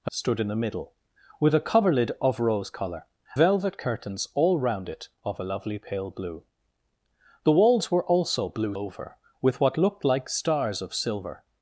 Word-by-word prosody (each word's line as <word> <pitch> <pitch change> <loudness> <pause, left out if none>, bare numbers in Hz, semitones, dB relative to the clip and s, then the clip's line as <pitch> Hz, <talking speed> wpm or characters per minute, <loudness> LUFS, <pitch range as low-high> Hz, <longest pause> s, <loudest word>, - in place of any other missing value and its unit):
A - - -5
stood - - -1
in 105 -2 -1
the 105 - -4
middle, 115 -1 -4 0.5
with 150 +1 +5
a - - +5
coverlid 175 - +3
of 130 -3 +2
rose 110 -4 0
colour, 85 -4 -8 0.3
velvet 190 +5 +3
curtains 105 -5 -4
all 170 +4 +4
round 115 -9 -2
it - - -10 0.2
of - - -5
a - - -6
lovely 100 +3 -5
pale 95 -1 -6
blue. 85 -2 -9 1.0
The 155 - +6
walls 220 +4 +5
were 175 0 +3
also 175 -1 +1
blue 110 -3 -4
over 100 -1 -9 0.2
with 130 -1 +2
what 135 +1 +3
looked 200 +1 +1
like 130 -1 +1
stars 140 - 0
of 95 - -8
silver. 105 -6 -4
120 Hz, 175 wpm, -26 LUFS, 100-160 Hz, 1.0 s, The